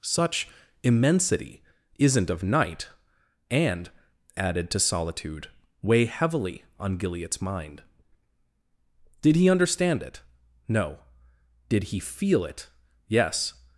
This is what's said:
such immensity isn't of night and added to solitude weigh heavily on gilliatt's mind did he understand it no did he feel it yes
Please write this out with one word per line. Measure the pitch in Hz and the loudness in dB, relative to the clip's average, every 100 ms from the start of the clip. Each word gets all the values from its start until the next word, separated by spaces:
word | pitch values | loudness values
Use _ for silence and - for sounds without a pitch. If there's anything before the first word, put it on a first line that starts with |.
such | - - 165 - - - _ _ | -2 -2 0 -2 -8 -14 _ _
immensity | 127 117 135 180 - 82 - - _ _ _ | 2 4 6 4 2 -2 -4 -18 _ _ _
isn't | - 139 131 90 | 2 4 4 0
of | 90 | -2
night | 95 123 - - - _ _ _ _ _ _ | 0 0 0 -6 -14 _ _ _ _ _ _
and | 135 160 87 85 _ _ _ _ | 0 0 -2 -10 _ _ _ _
added | - 95 87 87 | -4 -2 -2 -2
to | 98 | -2
solitude | - 90 82 - 80 78 - _ _ _ | 0 0 -4 -6 -10 -12 -14 _ _ _
weigh | - 117 | 2 4
heavily | 117 - 165 160 92 - _ _ | 2 0 -2 -2 -4 -8 _ _
on | 101 90 | -4 -2
gilliatt's | 92 87 82 - | -4 -6 -6 -6
mind | 95 95 76 71 _ _ _ _ _ _ _ _ _ _ _ _ - _ | -4 -6 -8 -16 _ _ _ _ _ _ _ _ _ _ _ _ -20 _
did | 151 | 2
he | 160 185 | 6 6
understand | 185 180 - 180 151 | 6 2 2 0 0
it | 65 - - _ _ _ - | -6 -16 -20 _ _ _ -2
no | 110 80 73 - - - _ _ _ _ | -2 -2 -8 -20 -20 -20 _ _ _ _
did | 107 | -2
he | 92 98 | -2 -8
feel | - - 196 147 | -8 -4 0 2
it | 85 - - _ _ _ _ | 0 -10 -18 _ _ _ _
yes | 110 85 - - - - | 2 2 -2 -6 -10 -20